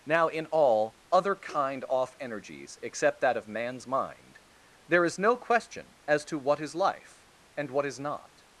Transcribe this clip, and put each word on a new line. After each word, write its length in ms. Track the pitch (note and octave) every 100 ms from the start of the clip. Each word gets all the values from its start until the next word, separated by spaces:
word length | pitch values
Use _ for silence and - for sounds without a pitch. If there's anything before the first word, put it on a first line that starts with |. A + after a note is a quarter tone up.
Now 220 | C3+ E3 E3
in 200 | D#3 D#3
all 500 | D#3+ C#3 A2 A2 - _
other 240 | F#3 F#3+
kind 500 | F#3+ - D3+ C3+ C3+ B2
off 260 | C3 B2+ -
energies 600 | C3 G#2+ F2+ C#2+ C#2 -
except 400 | A#2+ - D3 -
that 160 | C3+ A2+
of 100 | G#2+
man's 380 | G#2+ A#2+ B2+
mind, 540 | A#2+ C3+ F2+ C#2 - - _ - - - -
there 180 | F3
is 140 | E3+ -
no 180 | G#3 B3
question 580 | - A#3 - - - _ -
as 180 | D3+
to 140 | - D#3
what 200 | C3 C#3+
is 160 | D3+
life, 520 | D#3+ F#3+ - - - - _ -
and 160 | - C#3+
what 140 | C3+
is 140 | C#3 A#2+
not. 460 | C#3+ B2 - - - _